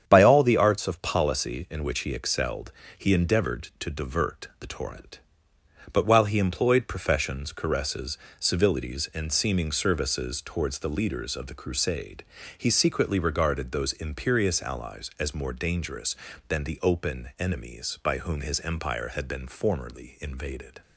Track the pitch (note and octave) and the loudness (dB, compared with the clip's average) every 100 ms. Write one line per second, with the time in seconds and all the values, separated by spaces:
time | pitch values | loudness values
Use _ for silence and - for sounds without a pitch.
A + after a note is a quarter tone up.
0 | _ G2 G#2 C#3+ B2 G2+ G#2 G2 - F2 | _ 10 12 8 6 6 4 4 -2 -4
1 | - F2+ D2+ C2+ A1+ B1 - D2+ C#2+ - | -2 0 2 0 -4 -6 -8 -4 -4 -4
2 | D2 A#1+ - - B1+ G#1 G#1 - - - | -4 -4 -4 -2 -2 -6 -12 -16 -20 -4
3 | G2 F2+ E2+ A2 C#2 A#1+ - _ - C#2 | 2 2 4 2 0 -4 -10 _ -8 -6
4 | C2+ D#2+ - - - _ - - A1 - | -4 -2 -2 -4 -18 _ -14 -8 -8 -10
5 | - - _ _ _ _ _ _ - G2 | -18 -20 _ _ _ _ _ _ 0 2
6 | F2+ A2+ G#2 G#2+ F#2+ E2+ B2 B2+ - F#2 | 8 8 8 2 2 2 4 4 2 -4
7 | - C#2+ - C2+ C#2+ - D#2+ C#2 C#2 - | 0 0 0 -6 -8 -6 -2 -2 -2 -6
8 | B1+ - - - - F2 G2+ C#2 B1 C2 | -8 -10 -14 -4 0 4 4 2 -4 -6
9 | - D#2+ D#2 - A2+ F#2 D#2 - G2 E2 | -6 -4 -2 0 2 2 2 0 0 0
10 | C#2 - B1 - - F2 D2 B1+ D#2 D#2 | 0 -2 -4 -6 -6 -4 -2 -2 -4 -2
11 | A2 B1+ A1+ C2 C2 C#2 - C2+ - D#2+ | -2 -4 -6 -8 -8 -10 -6 -2 -2 -2
12 | G1+ - - - - - B2 - E3+ - | -8 -16 -20 -20 -20 -4 0 4 2 2
13 | C3 G2 E2+ D#2 D#2 C#2 C2 C#2+ C#2 - | 0 2 0 2 0 0 -4 -4 -4 -4
14 | D#2 D2 B2+ B2 G2 E2 A1+ B1+ A1+ G1+ | -8 -4 0 2 2 0 -4 -8 -10 -12
15 | - - D2 D2+ C2+ B1+ E2+ F2 D#2 A#1+ | -14 -6 -4 -4 -6 -4 -2 -2 -4 -6
16 | - - - - _ D#2+ D2 - F#2 E2+ | -6 -8 -12 -18 _ -4 -4 0 2 2
17 | D#2 B1 B1 - F#2 C#2 A#1 A#1 A#1+ - | -2 -6 -12 -6 -4 -4 -8 -10 -10 -4
18 | D2 C2+ E2 D2+ C#2 C#2 E2 E2 D2+ A#1 | -4 -4 -4 -4 -2 -4 -4 -4 -4 -6
19 | A#1+ - C2 C2 B1+ - A2 E2 A#1+ B1 | -6 -8 -6 -8 -10 -4 -2 -2 -6 -14
20 | A#1+ - D2+ C2+ C#2+ C2+ - - _ | -18 -12 -10 -8 -8 -10 -12 -18 _